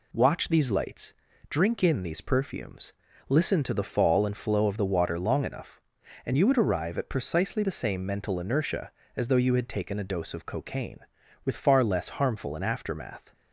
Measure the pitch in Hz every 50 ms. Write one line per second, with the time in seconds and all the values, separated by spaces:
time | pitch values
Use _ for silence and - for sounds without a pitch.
0 | _ _ - 113 120 135 170 - - - 165 160 143 127 104 76 64 - - -
1 | - - _ _ _ _ _ _ - - - 143 180 220 233 - - 170 151 101
2 | 92 87 78 - - - 135 131 139 - - - 57 - - - - - _ _
3 | _ _ _ - _ - 135 151 180 - 208 165 135 - 113 101 95 - - 104
4 | 95 85 82 95 107 104 101 - - 107 104 104 107 104 98 104 101 95 95 90
5 | 87 87 87 85 90 104 127 143 127 80 - - - - - _ _ _ _ _
6 | _ - - - - - 127 139 185 240 269 262 185 120 95 80 82 85 87 101
7 | - _ - 135 - - - 170 190 - - 214 208 196 180 - - 110 98 92
8 | 92 95 101 101 - - 95 90 87 98 123 151 147 - - 65 - - _ _
9 | _ _ _ - 120 120 135 127 123 127 123 123 123 - - 104 90 - 101 107
10 | 98 95 98 85 80 - - 82 - - - - - - - 139 120 80 53 -
11 | - _ _ _ _ _ - _ _ 135 120 - - 143 135 135 123 107 95 87
12 | - - - - 143 131 113 - - 73 76 78 90 107 120 - - - - 78
13 | 64 50 - - _ - _ _ _ _